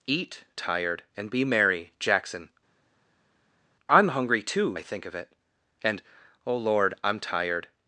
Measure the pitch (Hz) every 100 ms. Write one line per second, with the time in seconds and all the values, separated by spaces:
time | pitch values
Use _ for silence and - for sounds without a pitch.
0 | - 156 - - _ - - 87 87 85
1 | _ - 104 127 135 113 101 87 85 _
2 | 113 98 - 90 80 _ _ _ _ _
3 | _ _ _ _ _ _ _ _ - 156
4 | 202 135 123 113 - 196 196 90 - 101
5 | 87 87 - _ _ _ _ _ 110 101
6 | - - - _ - 123 110 107 98 95
7 | 101 107 - 87 87 87 - _